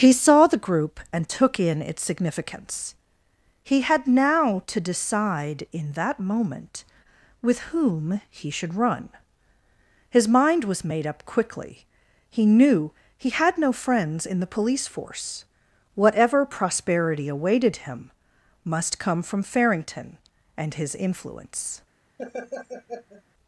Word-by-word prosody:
He 260 0 +11
saw 300 +5 +8
the 335 - +1
group 160 -7 -2
and 165 -2 -3
took 260 +3 +2
in 165 -4 0
its 155 +2 -6
significance. 170 -3 -6 0.7
He 275 0 +3
had 310 +2 +2
now 265 - +4
to 215 - -3
decide 180 -5 -3
in 155 -3 -7
that 240 - -3
moment 205 +3 -5 0.6
with 245 0 +2
whom 200 - -1
he 150 - -11
should 170 +3 -6
run. 240 +3 -1 1.0
His 240 -3 +4
mind 280 +6 +5
was 190 -3 -3
made 155 -2 -4
up 150 - -9
quickly; 230 -1 -5 0.4
he 225 -2 +1
knew 215 - +6 0.3
he 255 - -3
had 340 +6 +3
no 285 -5 +2
friends 210 -11 -1
in 185 -2 -3
the 185 - -6
police 245 +5 0
force; - - -9 0.5
whatever 230 +7 +5
prosperity 170 - -1
awaited 200 - 0
him - - -13 0.6
must 165 0 -2
come 175 -3 -2
from 200 +3 -4
Farrington 220 - -1 0.4
and 155 -2 -6
his 150 -3 -5
influence. 185 -1 -7
205 Hz, 125 wpm, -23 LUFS, 165-255 Hz, 1.0 s, He